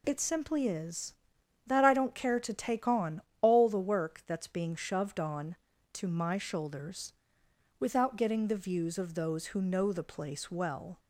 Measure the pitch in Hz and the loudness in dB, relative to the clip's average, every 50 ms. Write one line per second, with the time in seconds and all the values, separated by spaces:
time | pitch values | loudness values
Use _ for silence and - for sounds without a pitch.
0 | - 269 285 - - - 330 320 294 - 320 294 262 220 175 156 160 170 165 - | 0 -2 -2 0 -2 -2 -2 -4 -2 -2 0 0 2 0 0 -2 -6 -8 -8 -10
1 | - - - _ _ _ _ _ _ _ _ _ _ - 262 269 269 269 262 262 | -10 -12 -14 _ _ _ _ _ _ _ _ _ _ 0 4 8 8 8 8 6
2 | 262 247 - - - 254 240 240 240 - 214 - - - 233 226 - 240 240 226 | 2 -2 -2 -2 0 0 0 0 -2 -4 -8 -6 -4 -4 -4 0 2 0 2 2
3 | 180 160 156 160 - _ _ _ - 220 233 240 233 226 208 196 185 196 208 190 | 0 -2 -6 -8 -12 _ _ _ 6 8 10 8 8 6 4 0 0 2 2 2
4 | 160 160 - - _ - 170 160 - - - 180 170 165 165 - - - 196 185 | 0 -2 -6 -14 _ -6 -6 -6 -6 -8 -6 -4 -4 -4 -4 -6 -4 -2 -2 -2
5 | 202 202 - - 160 156 151 147 147 160 175 _ _ _ _ _ _ _ - - | -2 -2 -2 -4 -4 -2 -4 -6 -8 -10 -12 _ _ _ _ _ _ _ -10 -6
6 | - 180 170 170 170 170 185 196 - - - 170 156 147 151 139 143 160 190 - | -4 -2 0 0 0 0 -2 -4 -4 -4 -4 -4 -4 -6 -8 -10 -10 -10 -12 -12
7 | - - _ _ _ _ _ _ _ _ _ _ _ _ _ _ 262 247 - 254 | -14 -14 _ _ _ _ _ _ _ _ _ _ _ _ _ _ -2 0 2 2
8 | 247 254 247 196 233 214 220 220 220 202 220 196 - 190 180 175 165 170 170 196 | 2 2 2 0 0 0 2 0 0 0 -2 -2 -2 -2 -2 0 -2 -2 -2 -4
9 | 185 170 165 170 160 160 160 160 - - - 202 190 185 180 185 196 208 190 170 | -6 -4 -4 -4 -2 -2 -2 -4 -6 -6 -4 -2 -2 0 0 2 0 0 0 -4
10 | 156 - - - 151 147 143 - - - 175 170 185 165 139 - - 175 180 _ | -6 -8 -10 -10 -8 -8 -8 -10 -10 -8 -6 -4 -4 -4 -4 -6 -10 -14 -16 _
11 | _ | _